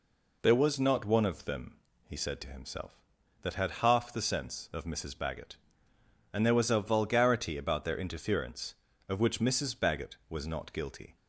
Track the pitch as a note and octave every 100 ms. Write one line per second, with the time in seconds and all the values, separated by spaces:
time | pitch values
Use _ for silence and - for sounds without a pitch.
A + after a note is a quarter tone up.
0 | _ _ _ _ A2 A#2+ D3+ C#3+ C3+ C3+
1 | G2 A2+ G#2 D#2+ - C#2 C2 - _ _
2 | _ - - C2+ C#2 C2+ - - - _
3 | _ _ _ _ F#2 G#2 F#2 - A#2 A#2+
4 | - A#2 - F2 C#2+ - - E2 E2+ D2
5 | D2 C#2 C#2 B1+ - - _ _ _ _
6 | _ _ _ G#2 A2+ A#2+ A#2 A2+ G2+ A2
7 | G#2+ A#2+ B2 A#2 - C#2+ D2 D2+ E2 D#2+
8 | F#2 D#2+ - F#2 B1 - - - _ _
9 | - G2 A2+ - A#2+ B2+ C#3 A2+ F2+ D2
10 | C2+ - _ D#2+ D2+ D#2+ - - C#2+ -
11 | - _